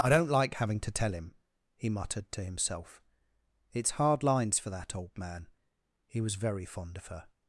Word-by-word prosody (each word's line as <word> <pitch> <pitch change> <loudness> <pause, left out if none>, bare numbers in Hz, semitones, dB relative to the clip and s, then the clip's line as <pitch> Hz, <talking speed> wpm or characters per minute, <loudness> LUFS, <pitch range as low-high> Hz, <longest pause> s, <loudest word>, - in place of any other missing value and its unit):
"I 125 - +5
don't 155 +2 +7
like 135 -2 +4
having 105 -3 0
to 110 - -5
tell 110 -1 0
him," 85 -1 -9 0.4
he 115 - -2
muttered 100 0 -4
to 100 - -5
himself." 90 -1 -2 0.7
It's 120 +4 +1
hard 150 0 +5
lines 130 -8 +5
for 105 - -7
that 95 0 -7
old 90 -1 -8
man. 85 -2 -9 0.6
He 115 - -3
was 110 0 -1
very 100 -4 -2
fond 85 0 -10
of 95 - -12
her." - - -12
105 Hz, 190 wpm, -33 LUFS, 90-120 Hz, 0.7 s, don't